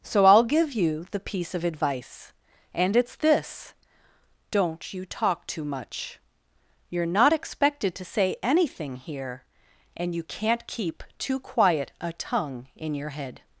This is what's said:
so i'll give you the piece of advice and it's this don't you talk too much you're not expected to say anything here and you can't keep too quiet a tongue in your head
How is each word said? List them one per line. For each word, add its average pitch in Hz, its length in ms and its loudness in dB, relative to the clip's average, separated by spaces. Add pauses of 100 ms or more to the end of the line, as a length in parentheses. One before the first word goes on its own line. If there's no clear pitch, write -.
so 202 220 4
i'll 202 180 10
give 285 300 0
you 165 380 0
the 202 80 -4
piece 180 340 -4
of 165 100 -2
advice 147 720 -4 (400)
and 185 220 0
it's 240 200 2
this - 580 0 (760)
don't 175 440 -2
you 185 120 -8
talk - 420 -2
too - 160 -6
much - 560 -8 (680)
you're 175 160 -2
not 202 260 4
expected 294 640 -2
to 185 100 -10
say 190 380 0
anything 226 540 0
here 131 460 -8 (520)
and 175 200 -4
you 170 80 -2
can't 226 440 -4
keep - 360 -6 (140)
too 262 220 -4
quiet 175 520 0 (100)
a 170 120 -4
tongue 139 600 -4
in 156 200 -4
your 143 140 -6
head 139 320 -10 (180)